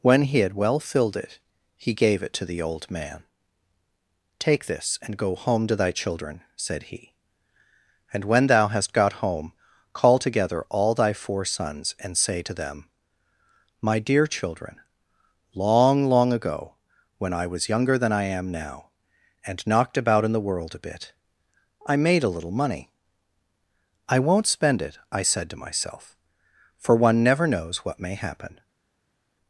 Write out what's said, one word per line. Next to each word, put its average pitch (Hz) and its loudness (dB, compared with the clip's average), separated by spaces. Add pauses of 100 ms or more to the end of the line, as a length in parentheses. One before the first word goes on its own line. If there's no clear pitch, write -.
When 131 6
he 139 0
had 95 0
well 107 0
filled 117 0
it, - -10 (380)
he - -4
gave 107 2
it - -8
to - -6
the 85 -6
old 80 -6
man." 76 -10 (1160)
Take - 2
this - -6
and 104 -8
go 95 -2
home 113 0
to 110 2
thy 95 0
children," 82 -6 (140)
said - -8
he," - -16 (1000)
and 101 -4
when 117 2
thou 110 4
hast 101 -4
got 101 2
home, 82 -4 (400)
call 127 6
together 98 -2
all 107 2
thy 110 2
four 98 -6
sons 73 -6
and 90 -6
say 90 -2
to 95 -8
them, 73 -10 (880)
My 110 0
dear 139 2
children, - -8 (720)
long 123 4
long 123 4
ago, 76 -6 (420)
when 92 -2
I 87 -2
was 87 -6
younger 123 2
than 117 2
I 101 0
am 95 -4
now, 78 -10 (560)
and 92 -8
knocked 113 2
about 110 4
in 110 0
the 110 -2
world 87 -4
a - -16
bit, - -14 (720)
I 147 0
made 160 2
a 113 2
little 85 -6
money." 107 -4 (1200)
I 127 2
won't 175 2
spend 139 2
it," 71 -8 (140)
I 98 -4
said 87 -2
to - -12
myself," - -10 (600)
for - 6
one 113 4
never 135 4
knows 90 -4
what - -6
may 92 -8
happen." - -10 (880)